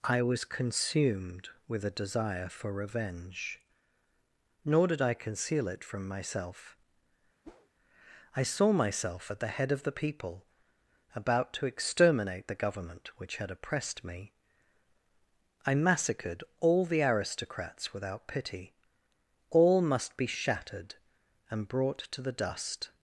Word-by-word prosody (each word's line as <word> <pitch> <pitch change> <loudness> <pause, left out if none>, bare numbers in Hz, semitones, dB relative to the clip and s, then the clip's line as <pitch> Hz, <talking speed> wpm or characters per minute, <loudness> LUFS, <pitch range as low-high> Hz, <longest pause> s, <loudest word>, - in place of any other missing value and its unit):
I 125 0 +3
was 120 -1 +1
consumed 115 - 0 0.2
with 110 -3 -4
a 105 - -1
desire 100 -3 -3
for 105 +3 -7
revenge, 100 -4 -6 1.0
nor 160 +4 +6
did 165 -3 0
I 125 -3 +3
conceal 120 +7 -2
it - - -7
from 95 -1 -8
myself. 95 -2 -7 1.6
I 130 - +1
saw 200 +10 +5
myself 100 - 0
at 105 - -9
the 120 - -2
head 135 +4 -1
of 140 -1 +1
the 145 - -2
people, 145 - -6 0.7
about 120 +4 +1
to 140 - -2
exterminate 125 - +4
the - - -6
Government 95 -5 -5
which - - -7
had - - -6
oppressed - - -4
me; 90 +4 -12 1.3
I 135 0 +3
massacred 145 - +2 0.2
all 175 +2 +5
the 160 -3 +3
aristocrats 110 -7 -1
without 100 +2 -7
pity; 95 -9 -7 0.8
all 175 +3 +9
must 135 -9 +1
be 130 - 0
shattered - - -3 0.6
and 110 -2 -4
brought 130 +3 0
to 130 - -6
the 130 0 -3
dust. - - -4
115 Hz, 125 wpm, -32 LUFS, 95-140 Hz, 1.6 s, all